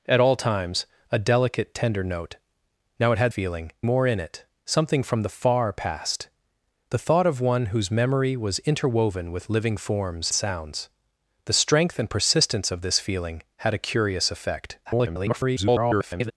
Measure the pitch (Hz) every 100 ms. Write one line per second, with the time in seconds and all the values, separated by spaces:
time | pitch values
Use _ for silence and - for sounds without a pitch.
0 | - 127 127 127 123 101 87 87 - _
1 | _ 120 104 123 127 - 107 - 120 101
2 | 92 87 85 - _ _ _ _ _ _
3 | 117 107 123 - 92 85 82 _ 117 127
4 | 127 107 80 - _ _ - - 156 147
5 | 123 117 101 - 127 123 113 - 95 80
6 | - - - _ _ _ _ _ _ 120
7 | - 165 180 131 127 123 117 113 95 110
8 | 123 135 135 131 107 92 - 143 143 113
9 | 110 92 85 87 - 110 113 104 - 104
10 | 95 85 - - 104 87 78 - - _
11 | _ _ _ _ - - - 151 175 -
12 | 113 104 - 165 - 104 - 90 90 -
13 | - 95 85 80 - _ 110 104 - 117
14 | 104 90 - - - 80 - - - 117
15 | 120 85 101 - 131 127 101 120 117 104
16 | - 90 104